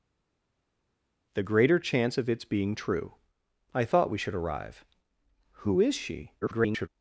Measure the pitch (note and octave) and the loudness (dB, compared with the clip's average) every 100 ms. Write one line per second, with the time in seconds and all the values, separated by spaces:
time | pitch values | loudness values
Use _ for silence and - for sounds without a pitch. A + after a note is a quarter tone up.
0 | _ _ _ _ _ _ _ _ _ _ | _ _ _ _ _ _ _ _ _ _
1 | _ _ _ - G2+ G#2+ C3 F3 - C3 | _ _ _ -6 2 4 6 4 2 0
2 | A#2+ B2+ A#2+ A#2 - G#2 G2 G#2+ - F2+ | 0 0 -2 -4 -2 -2 0 -2 -2 -4
3 | - - _ _ _ _ _ C3 A#2 F3 | -4 -16 _ _ _ _ _ -4 2 2
4 | E3+ G2+ - F#2+ E2 C#2+ G#1 - _ _ | 2 -4 -4 -4 -4 -6 -8 -16 _ _
5 | _ _ _ _ _ - G#3 F#3 B3 C#4 | _ _ _ _ _ -6 0 2 2 0
6 | - D#2+ - _ - A2+ A2 G#2+ G2 _ | -8 -10 -12 _ -6 0 0 0 -6 _